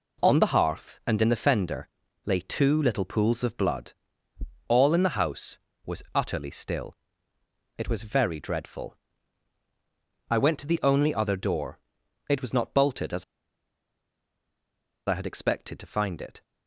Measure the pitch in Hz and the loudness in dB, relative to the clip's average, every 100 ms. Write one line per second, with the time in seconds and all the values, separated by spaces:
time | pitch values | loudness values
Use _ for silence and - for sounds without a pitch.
0 | _ _ 113 143 202 123 80 78 - - | _ _ 4 4 4 4 2 0 -12 -8
1 | - 110 113 117 143 117 85 69 - _ | -2 2 2 2 2 2 0 -4 -8 _
2 | _ _ - 92 - - 139 151 139 101 | _ _ -2 -2 -2 0 2 4 0 -2
3 | 95 110 107 117 120 - 92 64 - _ | -2 2 2 2 -2 0 -2 -2 -10 _
4 | _ _ _ - - - _ 120 143 170 | _ _ _ -10 -10 -10 _ 4 4 4
5 | 185 107 82 69 - - _ _ - 87 | 0 0 -2 -2 -8 -8 _ _ -10 -10
6 | - 143 135 82 71 - - 82 55 - | -4 -4 -2 -6 -4 -6 -4 -4 -6 -14
7 | _ _ _ _ _ _ _ - 113 107 | _ _ _ _ _ _ _ -8 -4 -4
8 | 107 139 107 80 - 82 - - 57 _ | -2 0 0 -2 -4 -6 -6 -10 -10 _
9 | _ _ _ _ _ _ _ _ _ _ | _ _ _ _ _ _ _ _ _ _
10 | _ _ _ 117 139 156 143 170 139 139 | _ _ _ 2 2 0 -2 0 2 4
11 | 147 107 104 98 101 82 69 - _ _ | 2 0 -2 0 0 -2 -4 -10 _ _
12 | _ _ - 143 120 123 - - 139 - | _ _ -4 -4 0 -2 0 2 2 0
13 | 76 90 - _ _ _ _ _ _ _ | -4 -4 -6 _ _ _ _ _ _ _
14 | _ _ _ _ _ _ _ _ _ _ | _ _ _ _ _ _ _ _ _ _
15 | - 87 92 - - - - 78 85 107 | -4 -4 -4 -2 -2 -4 -8 -14 -8 -4
16 | 104 82 - - _ _ | -4 -4 -10 -14 _ _